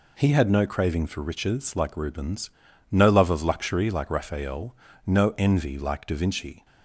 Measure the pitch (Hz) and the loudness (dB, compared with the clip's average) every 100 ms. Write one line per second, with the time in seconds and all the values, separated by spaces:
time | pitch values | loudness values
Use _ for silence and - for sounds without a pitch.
0 | _ - 143 143 107 101 101 - 92 82 | _ 0 2 4 4 2 2 0 0 0
1 | 78 - 73 82 98 120 131 98 76 - | -4 -6 -8 -6 -6 -6 -6 -4 -4 -4
2 | 76 73 71 101 - _ _ _ _ 95 | -8 -6 -8 -8 -12 _ _ _ _ 6
3 | 104 101 87 80 82 - - 87 110 87 | 8 8 6 2 0 -4 -4 -2 -2 -4
4 | 69 76 - 73 69 67 113 _ - - | -4 -6 -6 -8 -8 -8 -12 _ -20 -12
5 | - 95 104 104 98 95 73 67 71 71 | 0 2 2 2 2 2 0 -6 -6 -6
6 | - 76 90 - 69 - _ _ | -6 -4 -2 -4 -10 -16 _ _